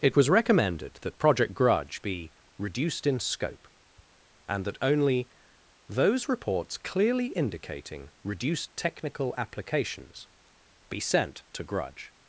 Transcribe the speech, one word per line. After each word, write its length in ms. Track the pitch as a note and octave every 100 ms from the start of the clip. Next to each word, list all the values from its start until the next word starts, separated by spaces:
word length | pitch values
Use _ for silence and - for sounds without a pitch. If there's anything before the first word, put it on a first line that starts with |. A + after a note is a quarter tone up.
It 140 | C#3
was 160 | C#3+ C3
recommended 640 | G3 A3+ E3+ G2 E2 C#2 -
that 180 | F#2 -
Project 340 | D#3 B2+ A#2+
Grudge 500 | F#2+ B2 F#2 C#2+ -
be 300 | G#2 F2+ D#2+ _ _ -
"reduced 480 | G2+ G2+ A#2+ -
in 140 | D3 B2+
scope" 480 | - - C#2 - - _ _ - _ _ _ _ -
and 160 | G2+
that 140 | F#2+ -
only 460 | C3+ D3 C#3+ B2+ B2+ _ _ _ _ _ -
"those 400 | G#2+ E3 B3+ -
reports 480 | B3+ - F#2 - -
clearly 500 | - F#3 G#3+ B3+ B3
indicating 800 | - C3 - - D2 - C#2+ C#2+ _
reduced 480 | G2+ F#2+ B2+ E3 - -
technical 580 | E3+ - D3+ - C3 -
applications" 920 | A#2 - - D3+ B2 - C2+ - - _ _ _ _ _ _
be 100 | G#2
sent 440 | - F3 E2+ - _
to 100 | -
Grudge. 480 | E2+ G2+ C2+ - - _